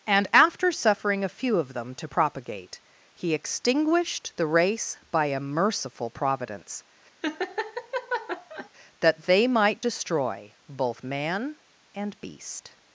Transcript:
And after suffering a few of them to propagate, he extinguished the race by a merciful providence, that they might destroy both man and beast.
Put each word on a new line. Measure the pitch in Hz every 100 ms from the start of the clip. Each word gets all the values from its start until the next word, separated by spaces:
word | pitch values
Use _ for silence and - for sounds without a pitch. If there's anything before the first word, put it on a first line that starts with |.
And | - 196 202
after | 247 330 - 370
suffering | - 226 202 208 196
a | 190
few | - 254 202
of | 131
them | 123 117 127
to | 151
propagate, | - 151 135 120 104 90 - _ _ _
he | _ 170
extinguished | 156 - - 240 269 311 339 339 - - -
the | 156
race | 170 180 220 - - _
by | 165 151
a | 135
merciful | 139 147 202 - 135 - 117
providence, | - 139 131 123 104 - - _ _ _ _ 311 - - - 440 494 - 508 - 494 440 349 - 622 - - - _
that | 165 -
they | - 185 247
might | 240 208 202
destroy | 240 - - 160 127 101 104 _ -
both | 135 127 113
man | 127 139 151 190 269 302 _ _ _
and | 202 208 -
beast. | - 76 - - - _ _